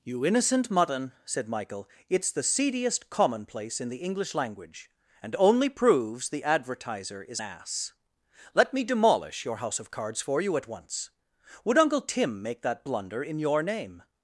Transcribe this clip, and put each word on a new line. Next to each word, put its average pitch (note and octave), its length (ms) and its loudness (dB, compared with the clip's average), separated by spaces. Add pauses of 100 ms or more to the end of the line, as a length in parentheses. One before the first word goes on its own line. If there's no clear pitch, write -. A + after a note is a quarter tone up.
'You B2 220 -4
innocent B3 460 2
mutton,' C#3 400 2 (140)
said A#2+ 220 -4
Michael, G#2 400 -6 (220)
'it's F#3 220 2
the D3 100 -2
seediest B3 680 0
commonplace A2+ 680 0
in B2 100 -4
the B2+ 120 -8
English F#3+ 320 -4
language, G2+ 560 -6 (320)
and G#2+ 160 -6
only A#3 320 6
proves C3 600 2
the D3 140 -6
advertiser A#2+ 800 -2
is A#2+ 200 -10
ass. - 500 -8 (640)
Let - 200 4
me C4 120 0
demolish G#3 580 2
your A#2 140 -4
house A2 240 -6
of G#2+ 100 -16
cards A2+ 300 -6
for C#3 180 0
you F#3+ 160 0
at C3 140 -2
once. - 400 -10 (560)
Would A#3+ 120 4
Uncle D4+ 240 4
Tim B2+ 400 -2
make A2+ 200 -6
that - 240 -4
blunder G#2+ 360 -4
in D#3 200 -6
your D3+ 240 2
name? C#3+ 400 -6 (200)